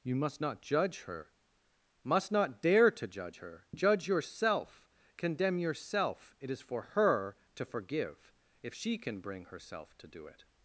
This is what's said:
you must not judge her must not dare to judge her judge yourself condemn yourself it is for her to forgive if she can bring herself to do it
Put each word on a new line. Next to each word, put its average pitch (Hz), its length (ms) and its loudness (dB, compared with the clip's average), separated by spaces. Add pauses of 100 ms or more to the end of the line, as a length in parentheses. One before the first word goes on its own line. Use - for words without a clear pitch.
you 127 120 -2
must 143 240 -2
not 139 220 -4
judge 165 400 0
her 82 300 -10 (720)
must 175 280 2
not 180 300 0
dare 208 300 6
to - 160 -8
judge 90 320 -10
her 85 340 -16
judge 190 340 2
yourself 185 800 -2 (300)
condemn 180 420 0
yourself 170 800 -2
it 131 100 -10
is 131 120 -4
for 120 200 -4
her 110 560 4 (200)
to 127 100 -6
forgive 104 680 -6 (280)
if 120 140 -10
she 226 240 -4
can 104 240 -6
bring 95 260 -8
herself - 520 -14
to 85 100 -20
do 76 200 -14
it - 180 -20 (180)